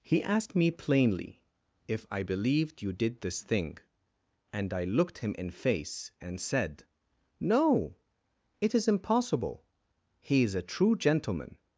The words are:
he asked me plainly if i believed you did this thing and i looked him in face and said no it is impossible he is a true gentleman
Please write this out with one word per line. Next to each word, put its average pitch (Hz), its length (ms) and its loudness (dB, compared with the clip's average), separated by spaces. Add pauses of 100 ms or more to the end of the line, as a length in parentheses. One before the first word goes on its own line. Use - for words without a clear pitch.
he - 200 2
asked 214 340 -2
me 170 160 4
plainly 127 720 0 (440)
if - 240 -4
i 98 120 -4
believed 123 600 0
you 101 100 -2
did 117 300 -2
this 92 220 -6
thing 87 340 -2 (720)
and 101 220 -4
i 90 100 -2
looked 123 360 0
him 107 180 -4
in 90 140 -6
face - 680 -4
and 90 220 -8
said 82 420 -4 (560)
no 262 560 2 (640)
it 214 140 0
is 233 140 2
impossible 202 760 0 (560)
he 135 240 2
is 101 120 0
a 92 60 0
true 208 340 2
gentleman 120 640 0 (180)